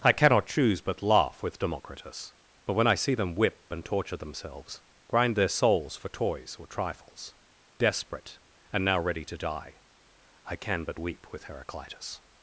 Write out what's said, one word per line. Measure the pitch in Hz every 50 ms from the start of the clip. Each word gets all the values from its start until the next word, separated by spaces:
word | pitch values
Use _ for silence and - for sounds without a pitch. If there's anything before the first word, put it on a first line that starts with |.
| -
I | 131 -
cannot | - 147 143 131 107 -
choose | - - 156 139 113 98 87
but | _ - 92 - 101
laugh | 104 107 101 76 64 - - -
with | 90 - -
Democritus: | 98 87 78 69 - - 69 - - - - - - - _ _ _ _ _ _ _
but | - 98
when | 104 117
I | 120 101
see | 95 - - 131
them | 110 101 90 85
whip | 92 92 95 - _ _ _
and | 85 82 82
torture | - 104 98 92 - 90
themselves, | 82 78 76 73 - - 78 67 71 - - - - _ _ _ _ _
grind | - - 120 120 120 110
their | 101 98
souls | 87 - - 127 117 101 87 73 67 -
for | - - -
toys | - - 117 101 80 69 65 - -
or | - 82
trifles, | - - - 95 87 78 - - - - - - - _ _ _ _ _ _ _ _ _
desperate, | _ 120 107 98 - - _ - 71 _ - - - _ _ _ _ _ _ -
and | 101 95
now | 95 95 90
ready | 82 87 82 82 73
to | - 87
die, | 82 90 80 78 73 - - - _ _ _ _ _ _ _ _ _ _ _ _ _ _
I | - 87
can | - - 107 98 85 80
but | 80 -
weep | - 82 87 80 - - -
with | - 78 -
Heraclitus. | - 78 67 69 - - 78 69 - - - - - - - _ _ _ _